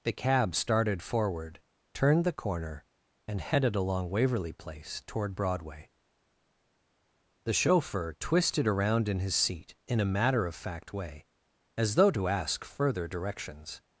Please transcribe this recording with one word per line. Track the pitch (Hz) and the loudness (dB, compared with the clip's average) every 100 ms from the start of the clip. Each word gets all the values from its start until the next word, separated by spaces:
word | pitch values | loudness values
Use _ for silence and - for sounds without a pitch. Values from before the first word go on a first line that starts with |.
The | - | -4
cab | - 131 135 104 | -2 2 2 2
started | 87 - 110 107 95 | 0 2 2 2 -2
forward, | - 117 104 85 80 82 _ _ _ | -2 0 0 -2 -8 -14 _ _ _
turned | - 139 160 | 2 4 4
the | 170 | 2
corner, | - 107 85 80 76 _ _ _ _ - | -2 -4 -2 -4 -8 _ _ _ _ -6
and | 104 | -6
headed | - 143 131 | 0 2 2
along | 101 92 92 90 | 2 0 0 0
Waverly | 98 131 120 82 | 2 2 2 -4
Place | - 87 76 - - | -8 -12 -12 -10 -12
toward | - 110 104 | -8 -4 -4
Broadway. | 95 95 92 80 76 73 _ _ _ _ _ _ _ _ _ _ _ _ _ _ _ | 0 0 0 -6 -14 -18 _ _ _ _ _ _ _ _ _ _ _ _ _ _ _
The | - | -2
chauffeur | 107 - 180 - 98 82 80 | 0 4 4 2 -4 -4 -6
twisted | - 175 170 - 110 | 0 2 2 2 2
around | 98 101 113 104 | 2 2 2 2
in | 95 | 0
his | 95 | 0
seat | - - 85 - - - | 0 -2 -4 -12 -20 -2
in | 120 | 0
a | 101 | 2
matter | 98 120 131 87 | 2 2 2 -2
of | |
fact | - 95 85 - | -4 -8 -8 -8
way, | 98 85 76 _ _ _ _ _ - | -8 -8 -12 _ _ _ _ _ -2
as | 110 | 0
though | 117 202 | 6 4
to | 117 92 | 4 0
ask | 98 85 - | 0 -2 -6
further | - - 143 95 85 | -8 -2 0 0 -4
directions. | 90 95 - - 76 76 - _ _ | -4 -4 -6 -10 -12 -14 -16 _ _